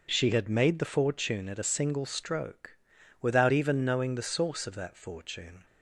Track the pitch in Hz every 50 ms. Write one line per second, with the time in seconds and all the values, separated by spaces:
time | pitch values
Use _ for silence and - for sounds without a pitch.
0 | _ - - - 135 120 104 117 101 101 110 117 127 156 170 160 151 - - 151
1 | 139 139 143 - - - 117 101 95 95 101 104 104 - - - 143 147 143 139
2 | 139 - - - - - 165 156 - - - _ - - - _ _ _ _ -
3 | - - _ _ - 120 117 127 127 127 135 147 143 147 143 135 131 127 127 127
4 | 127 127 127 120 117 - - - 170 170 143 - - 120 98 101 92 85 _ -
5 | - 95 85 82 82 - - - 87 85 87 90 92 _ _ _